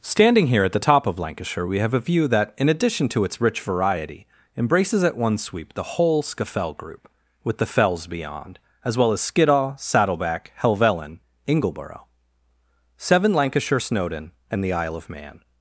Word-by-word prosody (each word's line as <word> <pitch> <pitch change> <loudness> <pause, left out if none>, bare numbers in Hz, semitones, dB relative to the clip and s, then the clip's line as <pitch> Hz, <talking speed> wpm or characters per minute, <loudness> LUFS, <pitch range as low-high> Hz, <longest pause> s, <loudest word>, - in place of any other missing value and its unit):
Standing 220 -4 +5
here 115 -6 +3
at 95 - +1
the 105 - 0
top 140 +6 +4
of 90 -3 -3
Lancashire 85 +1 -6
we 95 +2 -2
have 115 +3 -1
a 130 - +3
view 165 +4 +1
that, 105 -3 +1
in 140 +3 +2
addition 160 - +1
to 110 -5 0
its 95 - -8
rich 115 -2 +1
variety, 90 -6 -3 0.3
embraces 185 - +2
at 170 -8 +1
one 115 -3 0
sweep 85 -6 -9
the - - -8
whole 160 -3 +3
Scafell - - -5
group, - - -16 0.3
with - - -3
the - - 0
fells 85 -1 +1
beyond, 85 -3 -11 0.3
as 120 0 -2
well 120 -3 +4
as 105 - -2
Skiddaw, 140 -4 +2
Saddleback, 80 - -1
Helvellyn, 100 -9 +1 0.3
Ingleborough, - - -3 0.9
seven 180 - +3
Lancashire 140 -2 +1
Snowdon, 85 -9 -4 0.2
and 95 - -2
the 95 -1 -2
Isle 85 -2 -3
of 80 - -12
Man. 75 0 -15
115 Hz, 175 wpm, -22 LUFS, 90-145 Hz, 0.9 s, Standing